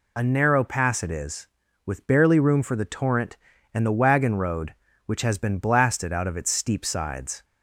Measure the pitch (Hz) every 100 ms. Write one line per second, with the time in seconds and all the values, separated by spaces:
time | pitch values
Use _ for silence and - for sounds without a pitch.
0 | _ 120 123 131 147 143 123 131 127 117
1 | 85 80 73 - - _ _ _ - 98
2 | - 135 160 160 143 143 131 117 104 -
3 | 131 120 120 - _ _ _ 117 113 107
4 | 131 139 131 101 90 82 78 - _ _
5 | - 110 120 101 107 98 107 120 127 -
6 | 85 87 90 87 - - - 101 - 92
7 | 78 65 65 - _ _